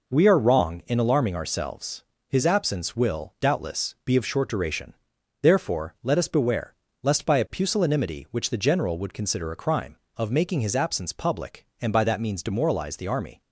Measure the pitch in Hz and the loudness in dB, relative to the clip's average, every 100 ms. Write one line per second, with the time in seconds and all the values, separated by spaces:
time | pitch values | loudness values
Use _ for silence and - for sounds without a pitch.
0 | _ 135 202 175 113 131 82 87 - 120 | _ 4 6 6 6 4 2 -4 -2 0
1 | 117 139 113 87 80 - 71 - - - | 2 2 2 -2 -4 -4 -4 -8 -12 -14
2 | _ _ _ 135 147 202 - 92 85 113 | _ _ _ 0 2 2 0 -4 -6 -2
3 | 120 80 - _ 131 139 76 - - - | 0 0 -8 _ 0 0 -4 -6 -8 -8
4 | - 127 - 139 135 104 82 - - - | 0 2 2 -2 0 -2 -2 -4 -10 -20
5 | _ _ _ _ 151 190 - 82 80 _ | _ _ _ _ 4 4 2 -4 -4 _
6 | 123 151 165 156 123 101 - _ _ _ | 0 0 2 2 2 0 -4 _ _ _
7 | 135 147 - 139 107 - 190 214 165 147 | -2 0 2 2 2 -2 -2 2 2 2
8 | 95 73 73 120 - 110 113 180 104 85 | -2 -6 -6 -6 -4 0 0 2 0 -2
9 | 95 - 104 95 82 80 - 156 67 - | -4 -4 -4 -4 -6 -4 -2 -2 -4 -18
10 | _ - 110 131 175 165 107 123 160 - | _ -6 -2 0 0 -2 0 0 -2 -4
11 | 87 - 175 101 65 - _ _ 117 107 | -8 -4 -4 -2 -8 -14 _ _ 0 2
12 | 110 98 113 95 - 101 160 95 76 - | 2 0 -2 -4 -4 -2 0 -2 -4 -8
13 | 92 131 76 57 _ | -6 -4 -6 -14 _